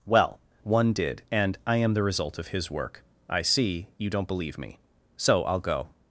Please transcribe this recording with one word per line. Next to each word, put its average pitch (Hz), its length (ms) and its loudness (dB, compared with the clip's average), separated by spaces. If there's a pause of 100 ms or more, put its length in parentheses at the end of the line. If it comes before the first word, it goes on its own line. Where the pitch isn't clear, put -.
Well! 101 340 4 (240)
One 113 300 4
did 80 380 -2
and 98 340 0
I 117 120 2
am 113 180 2
the 104 80 2
result 92 340 -2
of 85 120 -10
his 90 200 -4
work. 73 340 -8 (260)
I 87 120 -2
see 98 460 0 (100)
you 104 120 -4
don't 95 180 -2
believe 87 300 -4
me. 60 220 -12 (360)
so 98 280 2
I'll 92 160 -2
go. 78 300 -2 (200)